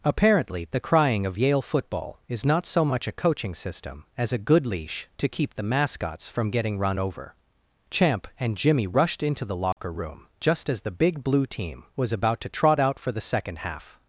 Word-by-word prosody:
Apparently 150 - +3
the 130 - 0
crying 130 -11 +3
of 95 0 -6
Yale 135 +3 +3
football - - -4
is 120 -4 -3
not 155 +5 +3
so 165 - +3
much 130 -5 0
a - - -2
coaching 150 - 0
system 75 -2 -7
as 120 -1 0
a 125 - 0
good 155 +8 +5
leash 90 -9 -4
to - - +2
keep - - -3
the 105 - -6
mascots 120 - 0
from 115 -3 -2
getting 110 -3 -1
run 95 -1 0
over. 95 -2 -5 0.6
Champ - - +3
and 115 -5 -2
Jimmy 140 -4 +3
rushed 135 - +2
into 150 -1 -1
the 100 - -5
locker 95 -1 -3
room 80 -4 -9
just 160 -1 +2
as 120 -8 -2
the 95 -5 -7
big 165 -4 +2
Blue 135 +1 +3
team 80 - -8
was 120 -3 0
about 115 +1 +1
to - - -7
trot 155 -2 +4
out 135 0 +2
for 125 - -4
the 110 - -5
second - - -1
half. - - -9
120 Hz, 205 wpm, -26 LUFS, 95-145 Hz, 0.6 s, good